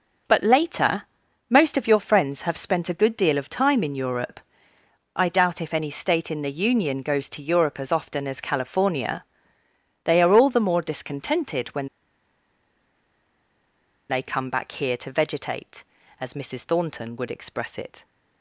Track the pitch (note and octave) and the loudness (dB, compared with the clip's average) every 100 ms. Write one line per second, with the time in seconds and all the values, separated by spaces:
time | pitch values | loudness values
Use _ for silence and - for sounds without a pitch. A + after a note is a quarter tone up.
0 | _ _ _ A3+ G#3+ C4 E4 - C3+ G#3 | _ _ _ 4 6 4 4 0 0 0
1 | - _ _ _ _ B3+ D#4+ C#4 A3+ G#3+ | -8 _ _ _ _ 6 6 0 4 2
2 | - G#3 C#3 C#3 - D#3+ - F3+ E3+ E3+ | 6 4 4 -4 -4 -4 0 -2 -2 0
3 | A3 A3 F3+ C#3+ C3+ - C4+ C4+ D#3 C#3 | 0 2 0 0 -4 0 2 2 0 -2
4 | C3 B2 B2 - _ _ _ _ _ _ | -4 -4 -6 -10 _ _ _ _ _ _
5 | _ - F3+ F#3 F3+ - D#3+ D#3+ D3+ - | _ -2 0 2 2 0 -4 -4 -4 -6
6 | - E3 - D#3 C#3+ C#3+ G#3+ B3 D#3 C3+ | 0 0 0 -6 -4 -2 0 2 0 -4
7 | C3+ C#3+ - - C#3+ F3 D#3 - C3+ E3 | -2 -2 -2 -10 0 2 2 -2 -2 -2
8 | - D3 C#3 C3+ - C#3 B2+ F#3 G3 D#3 | -2 -6 -4 -6 -4 -4 -2 0 0 0
9 | A2+ D#3+ _ _ _ _ _ _ _ _ | -4 -6 _ _ _ _ _ _ _ _
10 | - E3+ F3 G#3 C4+ B3 G3+ F3 D#3+ D3+ | 2 4 8 6 6 2 2 0 -2 -8
11 | - C#3+ - D#4+ D4 C#3 - D3 C#3 _ | -6 -8 -2 -2 -2 -4 -4 -6 -8 _
12 | _ _ _ _ _ _ _ _ _ _ | _ _ _ _ _ _ _ _ _ _
13 | _ _ _ _ _ _ _ _ _ _ | _ _ _ _ _ _ _ _ _ _
14 | - C3 - C3+ C3 B2+ - - C3+ B2 | -6 -4 -2 -6 -4 -6 -6 -6 -4 -4
15 | - C3 D#3 C#3+ - B2 - - _ _ | -2 -2 -2 -4 -6 -8 -10 -20 _ _
16 | _ _ C3 D3 C3 B2+ - E3+ E3 - | _ _ -10 -8 -8 -10 0 0 0 -6
17 | A#2 A#2 A#2+ - - - A2+ - - - | -10 -8 -8 -8 -8 -6 -6 -8 -12 -16
18 | _ _ _ _ | _ _ _ _